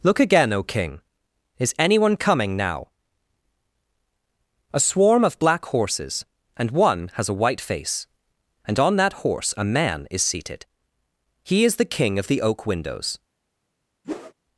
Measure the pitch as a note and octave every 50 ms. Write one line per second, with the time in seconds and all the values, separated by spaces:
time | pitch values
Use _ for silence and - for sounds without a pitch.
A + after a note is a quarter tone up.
0 | - F3 G#3 - C#4 F3+ G3 E3+ C#3+ A2+ G#2 G2 F#2+ - - A2+ F2+ D2+ C#2 D2+
1 | _ _ _ _ _ _ _ _ _ _ _ _ B2+ B2 - - D#3 F3+ G#3+ G#3+
2 | G#3+ G#3+ G#3+ - - G#3+ F#3 C3+ G#2+ G2 F#2+ G2 G2+ F2+ E2 C2+ - _ _ _
3 | _ _ _ _ _ _ _ _ _ _ _ _ _ _ _ _ _ _ _ _
4 | _ _ _ _ _ _ _ _ _ _ _ _ _ _ - C#3 - - - F#3
5 | G3 G#3 A3+ A#3+ A#3 F3 - _ D#3 D#3+ E3 E3+ - - - B2 G#2+ F#2+ - -
6 | D2 C2+ - - - _ _ _ _ _ _ - A#2+ A2+ A#2+ D#3+ G#3+ F#3+ G#2 F2
7 | E2+ F2+ - - G#2 - G2+ F#2+ A2 B2 C3 - - - G2+ D2+ C#2 - - -
8 | - _ _ _ _ _ _ _ _ _ _ _ _ - G#2+ C3 C#3 F3 G#3 F#3+
9 | F#3+ G3 - - - B2 F2 G#1 - - - G#2 G#2 G2+ A2+ C#3+ E3 A2+ E2 D2
10 | C#2 - - F#2 - - - E2+ - - - - - _ _ _ _ _ _ _
11 | _ _ _ _ _ _ _ _ _ - F#3 G3+ A#3 A#3 A3 - A#3+ - - -
12 | C#3 G#2 G2 G2 G2 - C#3 - - A2 A2 - - G#2+ F#2+ E2+ D#2 C#2+ A#1+ G1+
13 | - - - - _ _ _ _ _ _ _ _ _ _ _ _ _ _ _ _
14 | _ - - - - - _ _ _ _ _